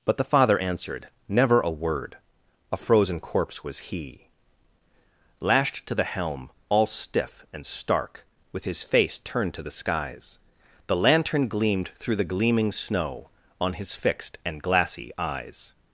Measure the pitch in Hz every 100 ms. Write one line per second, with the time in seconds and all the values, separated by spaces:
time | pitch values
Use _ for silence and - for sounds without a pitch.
0 | - - 131 143 123 101 92 87 - 65
1 | - _ - 104 127 120 82 78 80 73
2 | 64 - _ _ _ _ _ 101 - 110
3 | 95 85 - 98 82 - 71 69 - 90
4 | 71 62 _ _ _ _ _ _ _ _
5 | _ _ _ _ 92 123 139 - - 104
6 | 92 95 85 69 65 _ _ 104 110 -
7 | - 110 - - - 78 69 - - 90
8 | - - _ _ _ 92 101 87 - 127
9 | 90 - - 123 95 - 76 - - 82
10 | 71 - - - _ _ _ _ - 90
11 | 107 160 160 147 123 104 110 95 90 -
12 | - 104 87 92 117 113 107 - - 101
13 | 76 62 - _ _ _ 90 92 101 -
14 | 95 - - - 87 76 90 90 87 -
15 | 60 - 82 69 58 - - _ _